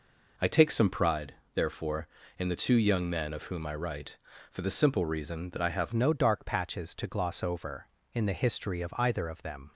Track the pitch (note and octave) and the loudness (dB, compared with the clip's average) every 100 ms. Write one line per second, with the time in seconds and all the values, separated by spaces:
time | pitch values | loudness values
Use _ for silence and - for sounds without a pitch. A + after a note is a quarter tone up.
0 | _ _ _ _ F#2+ - D#3 - G2+ - | _ _ _ _ 2 6 6 6 4 4
1 | E2+ D#2 D2+ - _ - D#2+ - D#2 D#2 | 2 2 -6 -14 _ -2 -2 -2 -4 -4
2 | D2+ - - - F#2 F2+ - A#2+ G#2 F#2 | -6 -18 -20 -4 -2 0 4 4 6 2
3 | F2 E2+ D#2 D2+ - F2 D#2 D2+ E2+ D2 | 0 -2 -2 -6 -6 -6 -4 -4 -4 -6
4 | - - _ - - - F2+ - D3 A#2+ | -10 -16 _ -20 -12 -4 2 4 4 2
5 | D#2+ D#2+ D2 E2 F2+ F2 F2 E2+ E2+ A2+ | 0 -2 -4 -6 -6 -2 -2 0 -2 2
6 | C3 D#3 B2 G#2 - G2 F2+ - E2 - | 0 2 2 2 -2 -4 -4 -6 -8 -8
7 | G2 G#2 F2+ - F2+ F2 D2 C2+ - _ | -6 -2 -2 -2 -4 -4 -6 -10 -14 _
8 | _ A#2+ G#2 F#2 B2 - G#2 F2 E2+ - | _ -2 -2 0 0 0 -4 -4 -4 -2
9 | B2 G#2 E2 D#2+ E2 C#2 C#2 | 0 0 -4 -6 -8 -10 -12